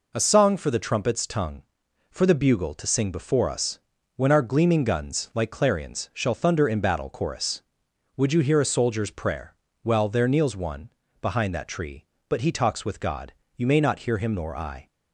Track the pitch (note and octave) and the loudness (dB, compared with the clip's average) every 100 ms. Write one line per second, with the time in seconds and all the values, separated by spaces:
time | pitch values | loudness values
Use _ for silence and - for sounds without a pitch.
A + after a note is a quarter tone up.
0 | _ A#2 - G#3+ G3+ G3 D3+ A#2 - A2 | _ -4 4 6 6 2 0 -2 0 0
1 | A2 A2+ - A2+ E2 C#2 _ _ _ _ | 0 -2 -4 -4 -6 -8 _ _ _ _
2 | _ - F#3 D3 C3+ A2 D#2+ D2 - - | _ 0 2 4 4 2 0 -6 -4 -2
3 | G2+ E2 - C3 F2 B1+ - - _ _ | -2 -4 0 0 0 -2 -6 -8 _ _
4 | _ - C3 D3+ A2+ C3+ F3 E3 A2+ D#2+ | _ -2 4 4 4 2 4 4 2 0
5 | D2 - - A2+ A2+ - C#3 F2 C2+ B1+ | -4 -8 -6 -4 -4 0 0 0 -4 -12
6 | - - B2+ A2+ E3+ E3 C#3 G#2+ G2 E2 | -12 -6 -4 0 0 2 2 2 0 0
7 | C#2 - E2+ C2 - - _ _ _ _ | -4 -6 -6 -4 -8 -8 _ _ _ _
8 | _ - C3+ E3 C3+ D3+ C3+ - B2 A2 | _ -2 0 2 2 2 2 2 0 0
9 | G2+ - G#2 D2 - _ _ _ A2+ A2+ | -6 -4 -4 -4 -10 _ _ _ 0 0
10 | G#2+ A#2+ B2 D3 D3 G2 E2+ D2 E2+ _ | 2 2 2 2 0 -2 -8 -8 -14 _
11 | _ _ G#2+ A#2 G2+ E2 - - D2+ C#2 | _ _ -4 -2 -2 -4 -8 -10 -10 -12
12 | _ _ _ C3 D3+ - A#2+ - G#2+ - | _ _ _ 0 0 2 0 0 -8 -4
13 | F#2+ C#2 C2+ _ _ - B2 D3 D3 G#2+ | -6 -6 -12 _ _ -4 2 4 2 -2
14 | - A2 A2+ G2+ D#2+ C#2 D#2 C2+ - _ | -2 -2 -2 -2 -4 -6 -8 -10 -18 _
15 | _ | _